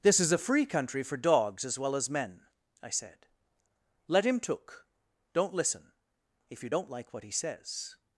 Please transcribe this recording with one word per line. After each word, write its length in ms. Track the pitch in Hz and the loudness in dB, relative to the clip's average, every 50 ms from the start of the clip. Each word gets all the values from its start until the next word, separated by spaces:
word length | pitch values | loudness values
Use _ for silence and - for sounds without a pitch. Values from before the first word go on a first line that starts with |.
"This 180 | - 208 190 190 | 6 6 6 6
is 120 | 180 156 | 4 4
a 60 | 175 | 2
free 280 | 160 - - 262 294 285 | 2 2 2 2 2 2
country 380 | - - 156 131 120 - 135 131 | 2 0 -2 -2 -2 -4 -6 -4
for 140 | - 147 | -4 -6
dogs 460 | 131 120 170 160 127 107 104 98 - - | -2 4 6 6 6 4 2 -4 -8 -8
as 140 | 131 113 | -6 -6
well 180 | 131 135 135 139 | -4 -2 -2 -2
as 140 | 139 131 131 | -2 -2 -2
men," 380 | 143 143 127 98 90 85 _ _ _ _ _ _ _ _ | -2 -4 -4 -4 -10 -18 _ _ _ _ _ _ _ _
I 80 | - 117 | -10 -6
said. 380 | - - 117 92 76 _ _ _ _ _ _ _ _ _ _ _ _ _ _ _ _ _ _ | -6 -6 -6 -8 -20 _ _ _ _ _ _ _ _ _ _ _ _ _ _ _ _ _ _
"Let 180 | - 160 190 202 | 2 2 4 4
him 140 | 247 254 240 | 4 2 2
took. 480 | - - 147 - _ - - - - _ _ _ _ _ _ _ _ _ _ | 0 -2 -4 -4 _ -20 -20 -20 -20 _ _ _ _ _ _ _ _ _ _
Don't 200 | 165 190 190 185 | 0 0 2 0
listen, 400 | 175 156 - - - - - _ _ _ _ _ _ _ _ _ _ _ _ | 0 0 0 -2 -4 -10 -20 _ _ _ _ _ _ _ _ _ _ _ _
if 140 | 123 - - | -14 -12 -4
you 60 | |
don't 220 | 117 143 175 185 135 | -2 -2 -2 -2 -4
like 240 | 131 123 117 _ | -10 -12 -12 _
what 100 | - 113 | -12 -14
he 80 | 107 107 | -12 -6
says." 680 | 101 - - 160 117 80 - - - - - - - _ _ _ _ | -6 -6 -4 -6 -8 -10 -12 -12 -10 -10 -12 -12 -16 _ _ _ _